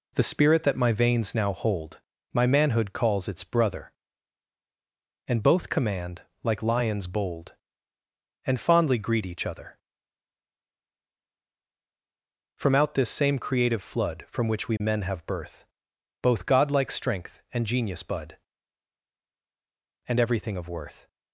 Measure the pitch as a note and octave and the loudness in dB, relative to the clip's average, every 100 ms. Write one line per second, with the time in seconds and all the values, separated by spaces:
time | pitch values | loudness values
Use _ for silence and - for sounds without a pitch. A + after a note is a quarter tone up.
0 | _ - A#2 - D3 D#3+ C#3+ C3+ B2 G#2+ | _ 0 2 4 4 4 2 2 0 2
1 | A#2+ A#2+ A2 A#2 G2+ F#2+ A2+ F2+ D#2 - | 2 2 0 0 0 0 -2 -2 -6 -14
2 | _ _ _ B2 B2 C#3 D3+ A#2 G#2 - | _ _ _ 0 2 2 2 0 -2 0
3 | A#2 G2+ F#2+ F#2 - A#2 A2 E2 D2 _ | 0 0 -2 -6 -2 0 0 -2 -12 _
4 | _ _ _ _ _ _ _ _ _ _ | _ _ _ _ _ _ _ _ _ _
5 | _ _ - A#2+ A#2+ F3 - - A2+ F#2+ | _ _ -2 2 4 2 0 -2 -2 -4
6 | F2 F2+ - _ A#2 A2 A2+ A#2+ A#2 G#2 | -6 -10 -16 _ -2 0 0 0 0 -2
7 | F2+ G#2 F#2+ E2+ E2+ - _ _ _ _ | -2 -2 -2 -6 -12 -20 _ _ _ _
8 | _ _ _ _ - C3 - E3+ D#3 B2 | _ _ _ _ -4 -2 4 4 4 0
9 | G#2 A#2 F#2 E2+ F2+ D#2+ - _ _ _ | 2 -2 -2 -4 -6 -6 -14 _ _ _
10 | _ _ _ _ _ _ _ _ _ _ | _ _ _ _ _ _ _ _ _ _
11 | _ _ _ _ _ _ _ _ _ _ | _ _ _ _ _ _ _ _ _ _
12 | _ _ _ _ _ _ D3 C3+ D3 - | _ _ _ _ _ _ 2 2 2 0
13 | B2 - C#3+ C#3 - B2+ A#2+ A2+ - A#2+ | 0 2 2 0 -2 0 0 -2 -4 -2
14 | F#2+ E2 - - A2+ A2 - A2 G#2+ G#2+ | -2 -4 -8 -2 0 -2 -2 0 0 0
15 | F#2+ F#2 - F#2 D#2 - _ _ _ _ | -2 -4 -4 -6 -6 -16 _ _ _ _
16 | _ _ B2+ A#2 - C3 C#3+ C#3+ C3 - | _ _ 0 0 2 2 4 0 0 -2
17 | - G2 - - _ A#2+ G#2+ B2+ A2 F2 | -2 -4 -6 -20 _ -4 0 0 0 -4
18 | - F2+ D#2 - _ _ _ _ _ _ | -4 -6 -6 -18 _ _ _ _ _ _
19 | _ _ _ _ _ _ _ _ _ _ | _ _ _ _ _ _ _ _ _ _
20 | - A#2+ A#2 A#2 - F#2+ E2+ E2+ D2 - | -2 0 2 0 -2 -6 -6 -8 -8 -14
21 | - _ _ | -20 _ _